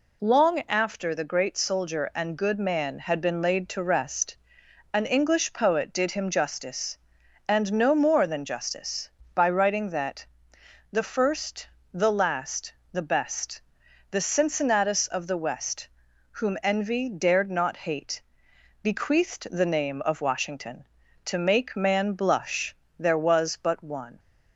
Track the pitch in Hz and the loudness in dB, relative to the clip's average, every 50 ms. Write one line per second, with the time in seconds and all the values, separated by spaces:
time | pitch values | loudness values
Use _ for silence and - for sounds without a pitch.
0 | _ _ _ _ 208 214 240 277 311 330 349 302 - - 214 214 226 214 - - | _ _ _ _ 2 4 6 6 6 6 4 0 -2 0 0 0 0 0 -4 -6
1 | - 165 160 160 156 151 180 175 190 202 _ - - - 196 190 185 160 160 156 | -4 -4 -4 -4 -4 0 2 2 2 2 _ -4 -2 -2 0 -2 -2 -2 -2 -4
2 | 143 - _ 160 165 165 160 147 196 202 208 202 202 185 180 160 151 139 135 135 | -4 -2 _ -4 -4 -4 -4 -2 -2 -2 0 0 -2 0 0 0 -2 -2 -6 -8
3 | - - 170 165 156 175 170 170 170 175 185 190 185 - - 196 180 175 180 143 | -2 -2 -2 0 2 0 0 2 2 2 2 0 -2 -4 -6 -6 0 2 2 0
4 | 127 131 - - - - - _ _ _ - - _ - - - _ _ - 214 | 0 -2 -4 -4 -4 -4 -6 _ _ _ -20 -20 _ -20 -20 -20 _ _ -2 -2
5 | 214 - 254 269 294 302 330 330 - - - - 233 196 170 151 - - _ 175 | 0 2 2 2 4 4 2 2 0 -4 -2 2 4 4 4 4 0 0 _ -2
6 | 185 175 - 202 196 190 175 170 147 - - - - 127 - - - - - _ | -2 0 -2 -4 -4 0 0 0 0 0 -4 -10 -10 -10 -8 -8 -8 -8 -10 _
7 | _ _ _ _ _ - _ _ _ - 208 214 214 190 208 220 233 262 302 302 | _ _ _ _ _ -20 _ _ _ 0 2 2 2 2 2 2 4 4 4 4
8 | 285 302 320 285 196 165 160 143 143 139 131 120 - - - - - - - - | 6 6 6 4 4 2 0 -4 -4 -6 -6 -6 -6 -8 -8 -8 -10 -10 -10 -10
9 | - - _ _ - - _ 180 175 175 180 185 196 202 202 214 214 196 170 147 | -10 -12 _ _ -20 -4 _ 2 2 4 4 4 4 4 2 0 -4 -4 -4 -2
10 | 139 135 - - - - _ _ _ _ _ _ - - - - _ _ - 214 | -4 -4 -6 -10 -20 -20 _ _ _ _ _ _ -20 -20 -20 -20 _ _ -4 -4
11 | 214 - - 262 254 277 311 - - - - - - - _ _ _ _ - 175 | -4 -2 0 2 2 2 2 -2 -8 -10 -12 -14 -18 -18 _ _ _ _ -2 2
12 | 202 220 208 202 190 170 147 131 139 - - - - - _ _ _ _ - 180 | 2 2 4 2 2 0 0 -4 -6 -8 -10 -10 -10 -12 _ _ _ _ -8 -6
13 | 160 147 170 147 127 - - - - - - - _ _ _ _ _ _ - _ | -2 0 0 0 0 -2 -8 -8 -8 -10 -12 -18 _ _ _ _ _ _ -20 _
14 | _ _ - 196 185 - - 285 302 311 - - 302 247 220 208 196 202 208 202 | _ _ -4 -2 -2 0 2 2 2 2 0 0 2 2 4 4 2 2 0 -2
15 | - - - 185 175 170 190 170 160 151 127 - - - - - - _ _ _ | -2 -2 -4 -6 -4 -4 -4 -2 -2 -4 -4 -4 -6 -8 -8 -10 -12 _ _ _
16 | _ _ _ _ _ _ _ - 226 202 190 - - 196 208 214 208 202 233 247 | _ _ _ _ _ _ _ -4 -2 -2 -2 0 -2 0 0 0 -2 -2 -2 -2
17 | 254 254 208 160 185 175 180 190 196 196 185 175 175 - - - - 175 151 139 | -2 -4 -4 0 2 4 4 4 2 0 0 0 0 0 -2 -6 -6 -6 -6 -6
18 | - - - - _ _ _ _ _ _ _ - _ _ _ _ - 214 208 - | -6 -10 -10 -10 _ _ _ _ _ _ _ -20 _ _ _ _ -4 -2 -2 -2
19 | - - 294 320 349 - - - - - 185 175 180 170 165 151 143 139 139 139 | -2 2 2 2 2 0 -6 -14 -12 -8 0 0 2 2 2 0 0 -2 -4 -2
20 | 139 156 156 - 147 139 127 - - - 147 139 - 117 131 147 - _ _ _ | -2 -2 -2 0 0 0 0 0 -4 -8 -8 -10 -10 -12 -12 -12 -18 _ _ _
21 | _ _ _ _ _ - - 180 175 180 202 247 254 - - 202 190 190 190 190 | _ _ _ _ _ -4 -4 0 2 4 2 2 2 -2 -4 -2 0 2 2 2
22 | 196 208 196 185 196 180 156 120 - - - - - - - _ _ _ _ - | 0 0 -2 0 2 2 2 2 0 -4 -6 -6 -6 -8 -10 _ _ _ _ -2
23 | 160 170 165 156 156 170 165 160 160 160 - - - 170 165 - - 151 147 135 | 0 2 2 2 4 4 4 4 2 0 -6 -4 -2 -2 -2 -2 -6 -10 -10 -10
24 | 120 120 - - _ _ _ _ _ _ _ | -10 -12 -18 -20 _ _ _ _ _ _ _